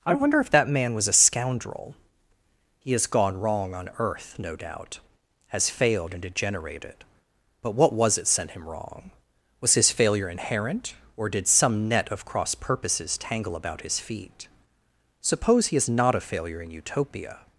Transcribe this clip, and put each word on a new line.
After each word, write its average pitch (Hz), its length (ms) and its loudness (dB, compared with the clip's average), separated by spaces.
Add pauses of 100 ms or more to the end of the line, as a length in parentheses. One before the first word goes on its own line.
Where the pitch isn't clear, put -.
I 220 120 2
wonder 294 240 4
if - 100 0
that 147 180 6
man 127 280 2
was 107 120 0
a 101 60 2
scoundrel. - 800 2 (840)
He 131 140 -2
has 117 120 2
gone 98 340 2
wrong 101 360 -2
on 90 240 -10
earth, - 400 -4
no 82 160 -6
doubt, 82 440 -12 (500)
has - 200 0
failed 98 440 0
and 87 80 -10
degenerated, 87 840 -6 (580)
but 107 140 -4
what 147 180 6
was 110 240 4
it - 80 -8
sent - 260 0
him 80 160 -14
wrong? - 440 -12 (480)
Was - 160 4
his 113 160 6
failure 104 360 2
inherent, 110 680 -4 (200)
or 107 140 -4
did 98 180 -2
some 110 400 4
net 110 240 2
of 104 140 -8
cross - 300 -4
purposes - 600 -4
tangle 104 400 -6
about 80 280 -8
his - 160 -4
feet? - 480 -12 (720)
Suppose 226 460 2
he 160 100 -2
is 131 140 2
not 123 260 4
a 92 60 -2
failure 85 400 -6
in 82 100 -12
Utopia! - 680 -8 (180)